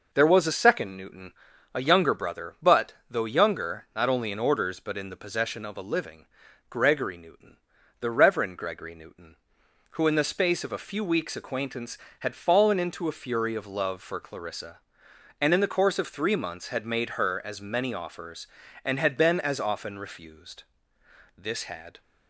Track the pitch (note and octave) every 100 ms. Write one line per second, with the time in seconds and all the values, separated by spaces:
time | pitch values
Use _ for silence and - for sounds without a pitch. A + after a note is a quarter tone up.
0 | _ - D3+ F#3 D#3 - A#3 A#3 G#2 F#2+
1 | F#2+ F#2 F#2 _ - - _ C3 C3+ F#3
2 | D3+ G2+ F#2 E2+ E2+ - F3 C#3 A2 -
3 | _ A#2 A2+ C3 G#3+ D#3 E2+ G2+ - A2
4 | B2 B2+ A2 G2+ B2 C#3 F#2 F2+ - G2+
5 | F#2+ F#2 G#2 A2+ A2+ A2+ G#2+ G2 F#2+ E3+
6 | - D#2+ _ _ - _ _ A#2 C3 D3+
7 | A2+ F2 E2 - - - _ _ _ _
8 | A#2 A#2 F3 F3 G2 F2+ E2+ E2 E2 E2
9 | D#2+ - E2+ - _ _ _ _ _ -
10 | D#3+ D#3 C#3+ - F3+ E3+ C3 G#2 - A2
11 | E3+ E3+ D#3+ - - C3 C3+ C3 A#2+ -
12 | - - C3 - - F3+ G#3+ G3 F3 -
13 | D#3+ - C3 A#2+ A2+ A2 G2+ G2 F#2+ F#2
14 | - F#2 - G2+ E2+ - E2 E2+ _ _
15 | - - - _ D3 F3+ G3 - G3 F#3
16 | D#3+ - E3 G3+ F#2+ F2 - A#2+ G#2+ A#2
17 | A#2 - G2 F#2 G#2+ G2+ G2+ A#2 C3 G2
18 | E2 - E2+ E2 - - - - C3+ C3+
19 | D#3 C3 E3 F3 D3 C#3 G#2+ G2+ G#2 G2+
20 | G2+ - E2 D#2 D#2 - _ _ _ _
21 | _ - - - G2+ A#2 - E2+ E2+ -
22 | _ _